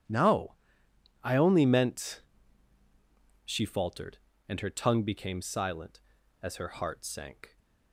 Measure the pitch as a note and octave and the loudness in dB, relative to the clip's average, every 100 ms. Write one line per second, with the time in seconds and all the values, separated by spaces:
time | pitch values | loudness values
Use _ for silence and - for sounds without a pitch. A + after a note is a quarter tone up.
0 | - A2 F#3 E3+ - _ _ _ _ _ | -2 2 4 2 -2 _ _ _ _ _
1 | _ _ B2 C3 E3+ F#3 C3+ B2 B2+ - | _ _ 0 4 6 6 6 6 4 -2
2 | - - _ _ _ _ _ _ _ _ | -12 -12 _ _ _ _ _ _ _ _
3 | _ _ _ _ - - G#2+ G#2 F2 - | _ _ _ _ -10 -4 -4 -2 -4 -6
4 | F2 - _ _ - G2 G2 - B2 A#2 | -14 -16 _ _ -10 -6 -6 0 2 2
5 | G#2 G2+ F#2+ F#2 - - F#2+ E2 D#2 - | 0 -4 -6 -6 -6 -4 -4 -6 -12 -18
6 | _ _ _ _ F#2 - F2 - E2+ - | _ _ _ _ -10 -8 -10 -6 -8 -6
7 | - - C#2+ A#1 - _ _ _ _ | -12 -12 -14 -16 -20 _ _ _ _